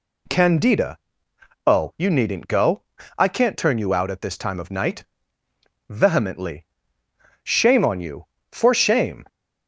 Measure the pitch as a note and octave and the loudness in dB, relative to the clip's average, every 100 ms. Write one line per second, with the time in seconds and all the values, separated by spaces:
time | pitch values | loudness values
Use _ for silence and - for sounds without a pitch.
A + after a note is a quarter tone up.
0 | _ _ - - F3+ D#3+ A#3 F3 C#2+ D2+ | _ _ -4 2 2 4 2 0 -2 -8
1 | _ _ _ _ _ _ - G2+ D2+ - | _ _ _ _ _ _ 0 0 0 -4
2 | F#3+ D3+ G#2+ F#2 B1 G2+ A#2+ G3+ _ _ | 0 0 0 -4 -4 0 0 -2 _ _
3 | - - G3 - A#3+ - E3 A#2 G2+ F2+ | -20 -2 -2 0 -2 0 -2 0 -2 -2
4 | F#2 F#2+ G2 - G#2 F#2 E2 F#2+ B2 G#3+ | -2 -6 -8 -6 -6 -6 -6 -4 -4 -6
5 | - _ _ _ _ _ _ _ _ G#2+ | -20 _ _ _ _ _ _ _ _ 2
6 | F3 D#3+ G2 F2 F2+ D#2 _ _ _ _ | 4 4 -2 -6 -8 -8 _ _ _ _
7 | _ _ _ _ - - A3+ C4 C3+ F#2 | _ _ _ _ -6 2 4 4 2 -2
8 | E2+ D2 - _ _ - A#3 A#3+ - A#3+ | -8 -10 -16 _ _ 2 2 2 0 0
9 | A#2+ B1 - _ _ _ | 0 -6 -20 _ _ _